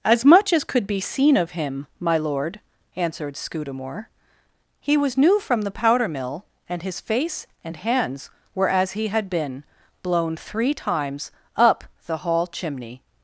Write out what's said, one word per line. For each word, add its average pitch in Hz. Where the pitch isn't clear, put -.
'As 226
much 320
as 320
could 214
be 196
seen 269
of 170
him, 143
my 170
lord,' 156
answered 156
Scudamore. 139
'He 294
was 285
new 339
from 233
the 208
powder 233
mill, 139
and 175
his 180
face 277
and 160
hands 175
were 190
as 185
he 214
had 202
been 147
blown 170
three 240
times 147
up 226
the 160
hall 170
chimney.' 131